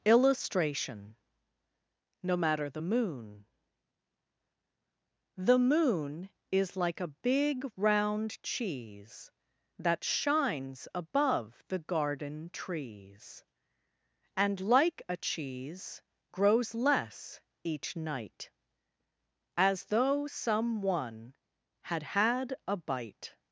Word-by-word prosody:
[Illustration] 175 - +3 1.1
[No 180 0 +1
matter] 155 -4 +1
The 155 - -7
Moon 155 - -2 1.9
The 220 +7 +5
Moon 200 - +2 0.2
is 190 -1 +1
like 175 -2 -1
a 180 - -2
big 260 - +1
round 210 +1 +1
cheese 115 - -6 0.4
That 170 0 0
shines 155 - 0
above 180 - 0
the 185 -1 -3
garden 155 -1 -3
trees, 105 - -9 0.9
And 200 0 +2
like 265 - +4
a 180 - -2
cheese 145 +1 -6 0.3
grows 215 +4 +3
less 280 +4 0 0.2
each 160 +1 -4
night, 150 - -6 1.1
As 190 +1 +3
though 275 +6 +2
some 225 -4 0
one 130 - -3 0.5
had 165 -2 -3
had 245 +6 +3
a 200 - +1
bite. 130 - -7
180 Hz, 90 wpm, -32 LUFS, 145-230 Hz, 1.9 s, The